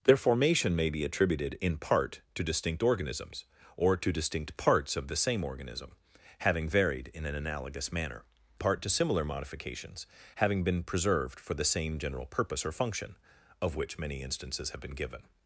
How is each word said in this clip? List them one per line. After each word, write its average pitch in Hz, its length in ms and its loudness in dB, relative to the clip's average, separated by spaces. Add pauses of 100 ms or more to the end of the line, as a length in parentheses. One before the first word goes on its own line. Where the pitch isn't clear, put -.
Their 135 140 10
formation 123 580 4
may 82 140 2
be 76 160 0
attributed 71 560 2
in 85 160 2
part - 440 0 (120)
to 95 100 -2
distinct 82 380 -2
organisms, 90 640 0 (320)
or 92 180 6
to 92 160 0
distinct 76 460 -2
parts - 380 2
of 69 140 -4
the 76 60 -4
same 110 280 0
organism, 64 480 -8 (480)
having 82 280 2
varied 76 420 2
in 78 160 -8
an 71 100 -4
analogous 71 560 -6
manner; 78 340 -6 (320)
part 98 240 0
to - 80 -4
similar 120 340 2
modifications, 69 840 -8 (280)
having 101 280 2
been 87 200 2
preserved 82 540 0
for - 160 -8
the 78 120 -2
same 80 340 0
general 67 280 -6
purpose - 380 -2
or 78 60 -2
function, - 460 -4 (440)
of 87 140 -2
which - 240 -4
many 71 220 -6
instances 67 480 -6
have - 100 -10
been 69 160 -10
given. 67 300 -8 (200)